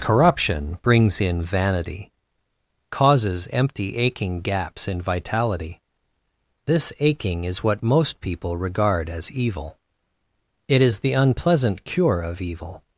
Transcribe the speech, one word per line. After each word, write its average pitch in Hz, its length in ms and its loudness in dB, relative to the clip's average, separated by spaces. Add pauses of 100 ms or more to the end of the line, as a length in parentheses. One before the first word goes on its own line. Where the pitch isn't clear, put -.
Corruption 104 800 2
brings 113 400 4
in 87 220 0
vanity, 92 640 -2 (800)
causes 110 600 2
empty 113 460 -2
aching 110 420 -2
gaps 92 480 -4
in 92 140 -4
vitality. 90 800 -4 (880)
This 156 340 0
aching 107 420 0
is 92 220 -4
what 104 180 0
most 139 380 2
people 87 360 -6
regard 92 520 0
as 82 240 -6
evil: 110 440 -4 (920)
it 131 120 4
is 123 200 4
the 131 140 0
unpleasant 131 680 2
cure 131 380 0
of 85 200 -6
evil. 87 440 -8 (140)